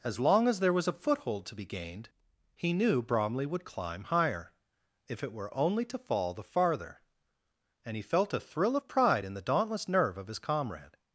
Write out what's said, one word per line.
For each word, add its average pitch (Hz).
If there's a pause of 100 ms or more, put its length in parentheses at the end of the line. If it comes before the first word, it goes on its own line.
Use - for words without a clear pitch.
As 117
long 190
as 220
there 180
was 175
a 180
foothold 110
to -
be 98
gained, 90 (460)
he 170
knew 175
Bromley 113
would 170
climb 87
higher, 131 (560)
if 117
it 120
were 104
only 185
to 240
fall 92
the 98
farther, 160 (840)
and 110
he 107
felt 190
a 113
thrill 214
of 277
pride 165
in 98
the 98
dauntless 208
nerve 147
of 98
his 110
comrade. 110 (160)